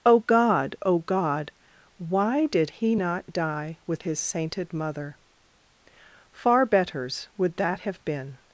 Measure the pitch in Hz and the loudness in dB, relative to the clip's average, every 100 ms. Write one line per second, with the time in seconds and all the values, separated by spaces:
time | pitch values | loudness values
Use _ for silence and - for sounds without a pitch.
0 | 240 233 - 233 233 170 139 - 196 175 | 8 6 6 4 4 2 0 -2 0 0
1 | 165 190 165 147 147 _ _ _ _ _ | 2 0 0 -2 -6 _ _ _ _ _
2 | 165 190 208 277 311 175 156 - 226 226 | -2 0 2 0 0 0 -2 -2 0 0
3 | 180 175 - - 160 151 151 165 - 160 | 0 -4 -6 -4 -4 -4 -8 -10 -6 -6
4 | - 156 - 170 160 - 175 160 156 147 | -4 -4 -4 -4 -4 -6 -6 -6 -6 -6
5 | 143 - _ _ _ _ _ _ _ _ | -12 -14 _ _ _ _ _ _ _ _
6 | - - _ - 240 247 262 196 180 143 | -20 -20 _ -4 2 4 4 2 2 -4
7 | 127 - - - 180 170 180 190 208 185 | -8 -10 -14 -2 -2 0 -4 -2 -8 -6
8 | - 143 135 131 _ | -6 -6 -8 -16 _